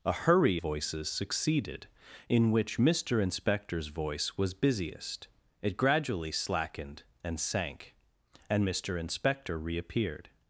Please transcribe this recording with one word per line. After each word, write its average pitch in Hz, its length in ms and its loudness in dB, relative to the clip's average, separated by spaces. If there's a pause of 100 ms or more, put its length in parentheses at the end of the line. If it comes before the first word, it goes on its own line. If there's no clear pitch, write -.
A 90 200 0
hurry 160 340 6
voices 78 520 -2
succeeded, - 800 -2 (400)
in 117 240 6
which 110 260 2
Mister 123 440 4
Inspector's 90 680 0
voice 76 500 -4
was 95 160 0
busiest; - 760 -2 (340)
it 98 140 -2
gradually 123 560 0
slackened 78 720 -4 (180)
and 82 160 -4
sank; - 560 -4 (560)
and 104 140 4
Mister 92 340 -2
Inspector 90 580 -2
reappeared. 82 760 -4 (200)